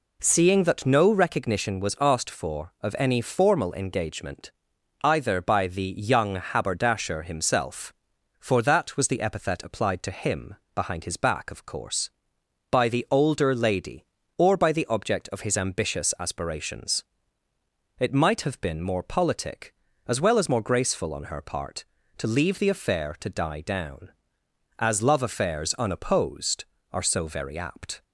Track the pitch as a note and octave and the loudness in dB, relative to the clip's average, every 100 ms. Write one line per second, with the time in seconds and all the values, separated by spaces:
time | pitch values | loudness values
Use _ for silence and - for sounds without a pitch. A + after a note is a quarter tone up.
0 | _ _ - - F3 G3 F3 - C3 C#3 | _ _ 2 6 6 6 4 2 4 6
1 | F#3 G#3 F3 D#3 - G#2 - F#2+ G2+ - | 6 6 2 2 -2 -2 -2 -2 -4 2
2 | C#3+ B2 - - E2+ D2+ D#2 _ G#2+ - | 2 2 -2 -6 -6 -6 -8 _ -6 0
3 | C3+ B2 A2+ - G3 F#3 F2+ - F#2+ F#2+ | 0 0 -2 2 4 4 0 -4 -4 -2
4 | D#2+ - D2 C#2 - _ _ _ _ _ | -4 -6 -10 -12 -16 _ _ _ _ _
5 | D3 D#3+ A#2+ F#2 F2+ G#2+ F#2+ F#2+ F#2+ - | 2 2 2 0 2 2 2 -2 -4 -4
6 | G#2 B2 G#2 F#2+ - A#2+ G2 F2+ A#2+ A2 | 2 2 2 -4 -2 -2 0 0 0 0
7 | - D#2+ D2+ D#2+ - A#2 C2 - - _ | -4 -6 -6 -4 0 0 -2 -10 -14 _
8 | _ _ _ _ - B2 A2+ E3 - - | _ _ _ _ 2 2 4 2 2 -2
9 | C3+ C3 G#2+ G2+ - F2+ - - G#2+ F#2 | 0 0 -2 -4 -4 -4 -6 -2 -2 0
10 | - - D3 D#2+ A#1+ G2 _ - - E2+ | -6 -4 -4 -4 -8 -18 _ -6 -4 -6
11 | F2+ - C3 G2+ - - - - - - | -6 -2 0 0 -8 -14 -10 -10 -6 -6
12 | - _ _ _ _ _ _ C3 A#2+ A#2+ | -6 _ _ _ _ _ _ 2 4 0
13 | - C#3 D3+ D3 C3+ B2 A2+ F#2+ - B1 | 2 4 4 4 2 4 2 2 -2 -14
14 | _ _ _ - F3 G3 E3 D3 - A2 | _ _ _ 4 4 6 4 2 0 -2
15 | - F#2+ - G2+ G#2+ G2+ F#2+ F#2 G2+ F2+ | 0 -2 -2 -6 -2 0 0 -2 -2 0
16 | - - F2 - E2+ D#2 - A1 - - | -2 -2 -6 -4 -4 -4 -6 -8 -4 -4
17 | _ _ _ _ _ _ _ _ _ _ | _ _ _ _ _ _ _ _ _ _
18 | B2+ C3+ E3 A3+ D3+ - F#2 D#2+ F2+ F2+ | 0 4 4 2 -4 -4 -4 -2 -2 -4
19 | - - E3+ A#2 - - - _ _ _ | -2 0 0 -2 -6 -12 -18 _ _ _
20 | - B2 F#3+ A#3+ D3+ A#2+ A2 B2 B2+ - | -4 2 4 4 2 0 2 2 2 -2
21 | E2 D2 D2 D2+ - D2 C#2 - - _ | -4 -6 -8 -10 -6 -6 -6 -12 -18 _
22 | _ - A2+ A#2+ E3+ F#3+ G3 G3 - F2 | _ -6 0 2 2 2 0 0 -2 -2
23 | D2+ D#2 G#2 - D#2+ D2+ D2+ F#2+ D2+ C2+ | -2 -6 -8 -4 -4 -4 -4 -4 -4 -10
24 | F#2 _ _ _ _ _ _ - A2+ G#2 | -18 _ _ _ _ _ _ -2 0 2
25 | A#2+ D3 B2 - F#2 D2+ E2 - A2 E2+ | 2 2 0 -2 -2 -2 -4 -2 -2 -2
26 | - F#3+ A#2 C#2 - - - _ _ F#2 | 0 0 0 -4 -6 -6 -10 _ _ -4
27 | - F#2+ D#2+ D#2 C#2 D#2+ E2+ - - - | -2 -2 -4 -6 -6 -6 -8 -10 -14 -14
28 | _ | _